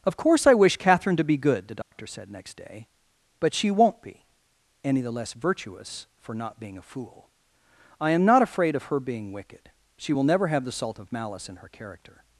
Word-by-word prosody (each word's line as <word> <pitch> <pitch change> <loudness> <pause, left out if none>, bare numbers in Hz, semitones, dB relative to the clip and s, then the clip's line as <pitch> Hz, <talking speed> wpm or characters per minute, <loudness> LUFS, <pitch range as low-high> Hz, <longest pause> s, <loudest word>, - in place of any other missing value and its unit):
"Of 190 - -2
course 315 -2 +3
I 275 - +11
wish 195 -6 +5
Catherine 185 -1 +3
to 160 - +1
be 155 -1 0
good," 135 -9 -1
the - - -14
Doctor - - -16
said - - -15
next - - -17
day; 110 +2 -19 0.5
"but 160 -2 0
she 215 - 0
won't 215 +1 +3
be - - -21 0.6
any 135 -1 -1
the 120 -1 -8
less 115 -1 -8
virtuous 120 - -7
for - - -14
not 115 0 -10
being 105 -4 -15
a 95 - -17
fool. 125 +5 -16 0.7
I 155 - -1
am 170 +3 +2
not 245 +4 +7
afraid 175 -9 0
of 135 - -6
her 145 - -3
being 115 -6 -9
wicked; 100 -1 -18 0.3
she 155 - -4
will 135 -2 0
never 180 +7 +2
have 145 -6 -2
the 125 - -9
salt 110 -1 -7
of 100 -4 -20
malice 110 -5 -9
in 95 - -17
her 90 - -22
character. - - -20
140 Hz, 220 wpm, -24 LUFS, 115-185 Hz, 0.7 s, I